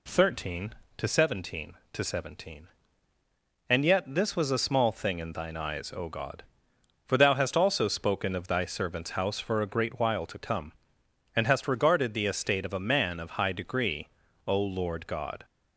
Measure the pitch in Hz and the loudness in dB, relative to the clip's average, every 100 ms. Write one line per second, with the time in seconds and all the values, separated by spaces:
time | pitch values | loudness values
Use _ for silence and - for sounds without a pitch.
0 | - - 190 - 95 87 104 - - - | 0 4 4 4 -6 -4 -6 -10 -20 -6
1 | 107 - 156 104 - 78 - - _ - | 0 4 2 0 -6 -10 -10 -16 _ -6
2 | 98 90 80 - - 76 82 _ _ _ | -2 -4 -6 -14 -14 -16 -18 _ _ _
3 | _ _ _ _ _ _ _ 127 147 190 | _ _ _ _ _ _ _ 4 6 4
4 | 131 143 214 - 139 131 - 135 120 - | 2 0 0 0 0 0 2 4 2 2
5 | 104 87 82 80 82 82 76 73 - - | -2 -2 -4 -6 -6 -4 -4 -6 -8 -8
6 | 85 78 69 - - _ _ _ _ _ | -6 -6 -8 -10 -18 _ _ _ _ _
7 | - 127 139 131 135 165 196 - 104 - | -2 6 6 6 2 4 4 2 0 2
8 | 107 98 98 92 90 90 90 - 92 85 | 0 0 0 -2 0 0 0 -2 -4 -4
9 | 82 - 95 - - 110 104 113 113 - | -6 -2 -2 -4 -2 -2 0 0 -2 0
10 | 113 104 82 - - 104 78 - _ _ | 0 0 -4 -10 -4 -4 -4 -16 _ _
11 | _ _ _ - 113 135 - 120 147 170 | _ _ _ 0 4 2 2 2 4 4
12 | 123 107 104 - - 95 90 95 101 139 | 2 0 0 0 0 0 0 -4 0 0
13 | 92 85 82 - 95 87 90 127 113 76 | 0 -2 -6 -2 -2 -2 -4 -2 -2 -4
14 | - _ _ _ - 98 101 92 90 85 | -10 _ _ _ 0 0 0 -2 -2 -4
15 | - 80 71 - - _ _ | -4 -6 -6 -8 -16 _ _